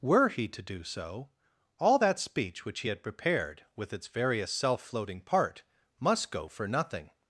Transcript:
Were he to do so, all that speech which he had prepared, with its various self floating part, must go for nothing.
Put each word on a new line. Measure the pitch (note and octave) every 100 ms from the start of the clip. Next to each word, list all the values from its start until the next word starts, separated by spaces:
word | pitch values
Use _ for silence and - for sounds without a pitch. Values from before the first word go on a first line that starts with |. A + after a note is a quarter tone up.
Were | B2 G#3 B3+
he | - A2
to | -
do | F#2 F#2
so, | E2+ - E2 G#2 C#3 _ _ _ _ _
all | F#3 C4
that | G#3 F#3
speech | - - G2 -
which | A2 -
he | A#2+
had | G2+
prepared, | A2 - E3 D#3+ D2+ D2 _
with | - G#2
its | G2 -
various | A2+ B2+ A#2 F#2
self | - C3+ B2
floating | - A#2 G2+ F#2
part, | - F#3 A2 - _ _ _ _
must | D3+ A3 -
go | F2+ D#2
for | - G2+
nothing. | C3+ D#3+ F2+ D#2 _